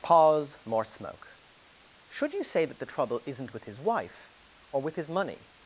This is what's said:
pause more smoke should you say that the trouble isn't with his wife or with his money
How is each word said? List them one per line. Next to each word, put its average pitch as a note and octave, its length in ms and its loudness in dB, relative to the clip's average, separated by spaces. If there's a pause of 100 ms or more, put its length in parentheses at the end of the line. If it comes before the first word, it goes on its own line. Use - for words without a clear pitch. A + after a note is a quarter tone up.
pause D#3 640 6
more A2 200 0
smoke - 560 -14 (680)
should D4 260 -4
you G4 80 -4
say E3 220 0
that - 140 -8
the C3 80 -8
trouble A#2+ 400 -2
isn't C3+ 260 -8
with A#2 120 -12
his A2 160 -12
wife D#3 520 -4 (380)
or C3+ 120 0
with D#3+ 140 -4
his D#3 120 -6
money E3 400 -4 (160)